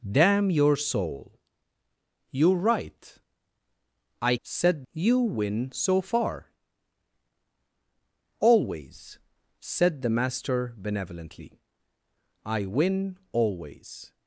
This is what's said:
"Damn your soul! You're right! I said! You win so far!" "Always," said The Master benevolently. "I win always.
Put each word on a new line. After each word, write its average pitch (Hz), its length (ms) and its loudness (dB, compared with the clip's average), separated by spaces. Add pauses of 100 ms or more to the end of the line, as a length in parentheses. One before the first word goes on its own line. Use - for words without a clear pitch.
"Damn 190 460 4
your 147 260 4
soul! 87 640 -6 (920)
You're 165 240 4
right! 175 640 -4 (1000)
I 123 220 2
said! 160 520 -2
You 220 260 2
win 123 540 0
so 185 280 0
far!" 180 520 -4 (1900)
"Always," 101 800 2 (400)
said 160 440 -2
The 120 80 0
Master 123 680 -2
benevolently. 90 840 -8 (840)
"I 107 220 -2
win 190 500 -2 (160)
always. 95 800 -4 (140)